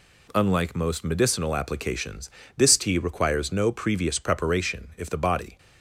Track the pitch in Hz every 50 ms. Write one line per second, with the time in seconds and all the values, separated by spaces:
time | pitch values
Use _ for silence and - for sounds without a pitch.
0 | _ _ - - - - - 104 104 98 92 87 85 85 - 87 85 82 80 -
1 | - 80 80 82 127 127 - - 85 78 78 71 71 - 76 71 - 73 62 62
2 | - - 50 53 60 - - - - - _ - 127 - - - - 104 92 85
3 | 80 - - - 85 78 76 73 76 - 95 98 104 117 117 - - 113 107 90
4 | 90 78 - - _ - 87 - 82 80 87 92 90 - - - - - - -
5 | 87 - - 78 82 90 87 67 60 50 - _ _ - _ _